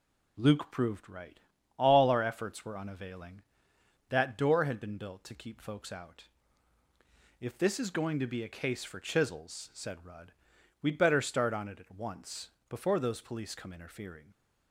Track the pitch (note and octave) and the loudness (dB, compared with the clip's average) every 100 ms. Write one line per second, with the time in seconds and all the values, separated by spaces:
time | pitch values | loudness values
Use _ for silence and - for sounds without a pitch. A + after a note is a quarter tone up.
0 | _ _ _ - B2+ D3 - - A#2+ G2+ | _ _ _ 4 6 6 2 -2 0 -2
1 | - F#2+ E2+ - _ _ _ - C3+ C#3 | -10 -14 -16 -20 _ _ _ 2 8 8
2 | C3 A#2+ A2+ - A2 - A2 G2+ G2 F#2+ | 8 6 2 -2 -8 -8 -12 -10 -10 -10
3 | F#2+ F#2 F2 G2 _ _ _ _ _ _ | -10 -10 -14 -18 _ _ _ _ _ _
4 | _ B2+ C3+ G#2+ C#3+ E3 D3 A2 G#2 G2+ | _ 2 2 2 4 4 4 -2 -6 -8
5 | G2+ F#2 - A2 A#2 G#2+ - G#2 - F#2+ | -10 -12 -16 -14 -14 -12 -10 -10 -10 -12
6 | F2 - - _ _ _ _ _ _ _ | -14 -20 -20 _ _ _ _ _ _ _
7 | _ _ _ _ B2 - F#3 G3+ G#3+ F3 | _ _ _ _ -10 0 0 0 -4 0
8 | D#3+ D3+ C3 A#2+ A2 - C3+ A#2+ - F#2+ | 0 0 0 -4 -6 -4 -2 -2 -6 -10
9 | - D#3+ C3 D#2+ E2 - - - A2+ F2 | 0 2 2 -2 -12 -14 -14 -12 -10 -10
10 | F2 E2+ F2 _ _ _ _ _ D3+ D3+ | -14 -18 -20 _ _ _ _ _ -2 4
11 | E3+ D3 - C3+ A#2+ G#2+ G#2 F#2+ F#2 G2 | 4 6 2 2 2 0 -6 -12 -18 -10
12 | A2+ F2+ - - - _ _ A#2 F3+ G3 | -8 -8 -12 -12 -14 _ _ -4 0 2
13 | B2 A2 - A2+ G#2 - F#2+ F2 E2+ - | 0 -2 -8 -8 -8 -10 -12 -14 -16 -12
14 | G2 D#2+ D2+ _ _ _ _ | -12 -12 -20 _ _ _ _